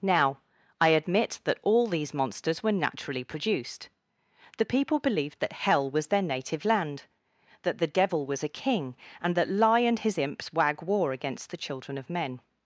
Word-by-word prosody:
Now, 170 Hz, -8 st, +4 dB, 0.4 s
I 165 Hz, -1 st, +7 dB
admit 175 Hz, +8 st, +2 dB
that -, -, 0 dB
all 235 Hz, +3 st, +4 dB
these 155 Hz, -7 st, -3 dB
monsters 140 Hz, -, -2 dB
were 220 Hz, -, +3 dB
naturally 145 Hz, -7 st, -2 dB
produced. 155 Hz, +11 st, -4 dB, 0.7 s
The 225 Hz, -, +2 dB
people 280 Hz, +5 st, +1 dB
believed 150 Hz, -, -1 dB
that -, -, -2 dB
hell 135 Hz, -1 st, +2 dB
was 155 Hz, +2 st, -1 dB
their 200 Hz, 0 st, +3 dB
native 150 Hz, -1 st, -3 dB
land; 175 Hz, -11 st, +1 dB, 0.6 s
that -, -, -1 dB
the 165 Hz, -, +1 dB
Devil 170 Hz, -2 st, +1 dB
was 140 Hz, +1 st, -4 dB
a 150 Hz, -, -1 dB
king, 150 Hz, -, -2 dB, 0.3 s
and 175 Hz, 0 st, 0 dB
that 175 Hz, -, +2 dB
lie 225 Hz, +4 st, +5 dB
and 235 Hz, -1 st, +3 dB
his 215 Hz, -4 st, -1 dB
imps 140 Hz, -1 st, -3 dB
wag 150 Hz, -1 st, +2 dB
war 190 Hz, -3 st, +1 dB
against 130 Hz, 0 st, -6 dB
the 175 Hz, -, -7 dB
children 140 Hz, -3 st, -7 dB
of 135 Hz, -, -11 dB
men. 165 Hz, -8 st, -4 dB
165 Hz, 180 wpm, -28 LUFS, 140-205 Hz, 0.7 s, I